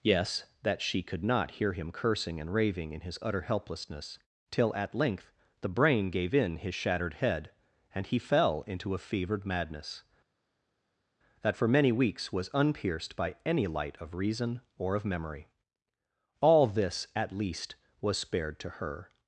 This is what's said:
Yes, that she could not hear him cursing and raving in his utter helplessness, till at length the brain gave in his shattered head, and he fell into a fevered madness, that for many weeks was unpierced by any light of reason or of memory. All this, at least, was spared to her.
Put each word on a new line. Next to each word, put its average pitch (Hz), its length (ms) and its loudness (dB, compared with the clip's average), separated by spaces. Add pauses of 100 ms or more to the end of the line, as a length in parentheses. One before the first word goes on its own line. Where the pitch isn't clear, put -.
Yes, 92 420 4 (180)
that 101 180 0
she - 220 -2
could 85 200 -6
not 107 280 0
hear 101 220 -2
him 82 180 -6
cursing - 480 -2
and 80 140 -6
raving 92 380 0
in 80 100 -8
his 87 200 -10
utter 101 200 -2
helplessness, 87 760 -6 (320)
till 113 260 2
at 101 200 -4
length 113 360 0 (300)
the 107 80 -2
brain 113 400 4
gave 90 240 0
in 98 240 2
his 90 180 -6
shattered 87 400 -2
head, 85 360 -2 (420)
and 95 140 -4
he 123 120 0
fell 117 480 2
into 95 280 -4
a 87 60 -6
fevered 98 440 -2
madness, 82 580 -4 (1400)
that 107 160 2
for 113 120 4
many 135 240 6
weeks 110 400 0
was 92 180 -2
unpierced 139 640 0
by 87 200 -2 (100)
any 160 220 2
light 76 340 -4
of 82 140 -10
reason 113 460 -2 (160)
or 92 180 0
of 104 100 -2
memory. 80 420 -4 (960)
All 151 260 8
this, 98 480 0
at 107 180 -2
least, 98 420 -4 (260)
was 101 180 0
spared 78 420 -2
to 90 100 -8
her. 80 380 -8 (180)